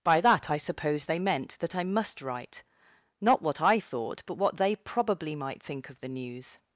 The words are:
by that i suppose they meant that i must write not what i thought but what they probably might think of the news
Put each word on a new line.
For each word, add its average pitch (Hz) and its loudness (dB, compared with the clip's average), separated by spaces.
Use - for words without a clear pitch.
by 165 6
that 220 4
i 151 2
suppose 151 -2
they 165 0
meant 175 -2
that 165 -4
i 180 0
must 196 -2
write 123 -8
not 226 4
what 156 0
i 202 6
thought - -6
but 185 -6
what 190 0
they 196 2
probably 202 -2
might 135 -6
think 139 -10
of 135 -18
the 131 -8
news 127 -8